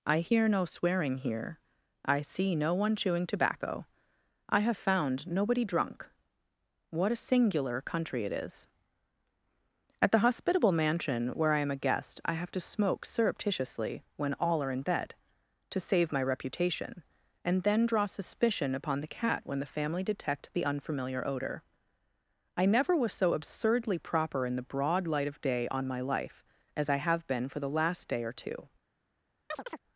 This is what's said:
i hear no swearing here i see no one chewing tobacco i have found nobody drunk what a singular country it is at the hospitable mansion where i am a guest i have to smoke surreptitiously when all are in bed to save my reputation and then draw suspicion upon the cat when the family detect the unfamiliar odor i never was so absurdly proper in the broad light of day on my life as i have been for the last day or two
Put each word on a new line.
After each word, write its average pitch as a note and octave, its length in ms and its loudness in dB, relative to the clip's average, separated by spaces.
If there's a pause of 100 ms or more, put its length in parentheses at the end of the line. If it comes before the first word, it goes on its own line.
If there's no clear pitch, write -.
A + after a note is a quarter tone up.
i D#3 160 2
hear A3 260 4
no G3 180 2
swearing E3+ 540 0
here B2 400 -4 (440)
i C#3+ 180 2
see F#3+ 340 0
no D3+ 180 2
one G#3 220 2
chewing F3 320 0
tobacco - 580 -2 (640)
i G#3 120 4
have G#3+ 160 2
found D3 500 0
nobody G#3 360 0
drunk - 440 -2 (800)
what F3+ 220 0
a A#3 140 -6
singular D#3 560 2
country D3 440 -2
it F#2+ 60 -2
is - 360 -6 (1300)
at G3 100 4
the G#3+ 100 4
hospitable B3 500 4
mansion D#3 640 0
where D#3 180 2
i D3+ 60 2
am C#3+ 100 0
a C#3+ 60 -2
guest - 500 -2
i - 80 -2
have E3 180 -4
to - 80 -4
smoke - 460 -2
surreptitiously C#3+ 960 -2 (140)
when C#3+ 180 -2
all E3 300 0
are C3+ 80 -2
in C3 100 -2
bed C#3 320 -2 (560)
to F#3 120 -2
save F3 320 2
my C3+ 100 2
reputation D3 800 -2 (400)
and F#3 200 2
then G#3+ 220 4
draw G#3+ 200 2
suspicion F#3+ 680 0
upon C#3 280 -2
the - 120 -10
cat - 300 0
when C#3 160 -2
the C#3+ 60 -4
family D#3+ 360 -4
detect F#3 520 -4
the F3 100 0
unfamiliar C3+ 640 -2
odor C#3 340 -4 (960)
i F3+ 80 2
never B3 320 4
was B3 160 2
so F3+ 220 2
absurdly A3 640 0
proper D#3 480 0
in B2 100 -2
the B2+ 60 -2
broad D#3 460 0
light D3 200 0
of C#3+ 140 -10
day B2 260 0
on C3 200 -2
my B2+ 120 -4
life B2+ 420 -4 (320)
as D3 140 -2
i C#3+ 80 2
have E3 320 -2
been B2+ 220 0
for D3 100 -6
the C#3 100 -2
last D#3+ 380 -2
day A#2+ 160 -2
or A#2 80 -4
two - 380 -8 (1300)